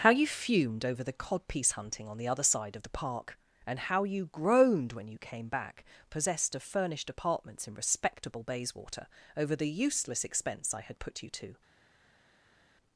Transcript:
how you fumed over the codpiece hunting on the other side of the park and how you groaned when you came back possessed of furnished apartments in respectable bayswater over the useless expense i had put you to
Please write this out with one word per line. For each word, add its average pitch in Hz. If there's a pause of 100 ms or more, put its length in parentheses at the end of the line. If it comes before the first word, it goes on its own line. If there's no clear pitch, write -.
how 220
you 269
fumed 131
over 127
the 127
codpiece -
hunting 107
on 107
the 120
other 135
side 107
of 107
the -
park - (300)
and 123
how 190
you 196
groaned 180
when 110
you 110
came 117
back 120 (240)
possessed 156
of -
furnished 175
apartments -
in 104
respectable -
bayswater - (320)
over 151
the 151
useless 170
expense -
i 107
had -
put -
you 117
to - (1400)